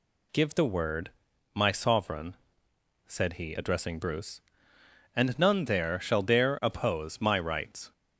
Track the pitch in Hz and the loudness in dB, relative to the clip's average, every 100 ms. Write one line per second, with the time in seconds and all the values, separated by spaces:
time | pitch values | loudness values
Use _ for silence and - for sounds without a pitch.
0 | _ _ _ - 151 - 143 90 80 80 | _ _ _ -2 0 2 0 0 -2 -4
1 | 95 _ _ _ _ 101 104 - 123 110 | -8 _ _ _ _ 2 2 4 2 2
2 | - 78 82 - _ _ _ _ _ _ | 2 -8 -8 -14 _ _ _ _ _ _
3 | _ - 90 - 82 76 - 87 - 82 | _ -2 -2 -2 -8 -6 -2 -2 -2 -4
4 | 87 78 - - _ _ _ _ - _ | -4 -6 -8 -16 _ _ _ _ -20 _
5 | _ - 127 123 180 202 135 98 82 90 | _ 0 0 4 2 2 0 0 0 -4
6 | - 107 98 117 131 143 117 - 117 82 | 2 0 4 4 4 0 -2 0 -2 -2
7 | 78 - 110 98 82 78 - - - _ | -6 -2 2 2 0 -4 -6 -14 -18 _
8 | _ | _